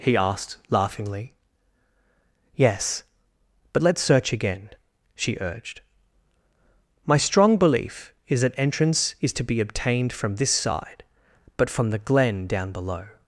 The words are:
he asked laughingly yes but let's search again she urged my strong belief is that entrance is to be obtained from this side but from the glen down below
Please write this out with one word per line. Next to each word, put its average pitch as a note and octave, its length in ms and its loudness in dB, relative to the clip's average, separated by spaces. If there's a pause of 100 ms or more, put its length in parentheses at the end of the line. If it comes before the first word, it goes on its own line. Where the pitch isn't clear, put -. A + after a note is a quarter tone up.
he A#2+ 160 2
asked F#2+ 400 -2 (140)
laughingly G2+ 600 -2 (1200)
yes - 480 0 (680)
but - 120 0
let's E3+ 180 2
search C3 320 2
again G#2+ 380 -4 (440)
she - 280 -4
urged G2 400 -10 (1200)
my D3 120 4
strong G#3 400 4
belief - 560 0 (160)
is C3 120 2
that B2+ 140 2
entrance D#3 640 0
is D3 140 -2
to - 100 -4
be A#2 160 -2
obtained B2 540 -2
from G2+ 240 -4
this C3+ 140 0
side - 520 -4 (540)
but A#2+ 120 2
from A2+ 220 0
the G#2+ 80 -2
glen A2 480 0
down F#2+ 240 -4
below F#2 380 -8 (180)